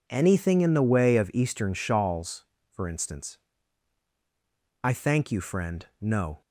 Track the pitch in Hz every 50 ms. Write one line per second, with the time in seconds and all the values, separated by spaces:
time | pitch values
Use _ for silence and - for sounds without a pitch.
0 | _ _ 120 127 156 185 196 185 - 190 185 180 175 170 160 151 131 120 127 123
1 | 123 123 120 113 104 92 - 120 127 123 - - 110 95 92 - - - 120 107
2 | 101 92 87 82 85 - - - _ _ _ _ _ _ _ - 95 85 82 80
3 | - - 76 71 - - - _ _ _ _ _ _ _ _ _ _ _ _ _
4 | _ _ _ _ _ _ _ _ _ _ _ _ _ _ _ _ - 127 123 -
5 | - 147 147 151 143 - 117 95 - - - 95 85 85 85 85 - _ _ _
6 | 101 107 110 104 90 78 78 - _ _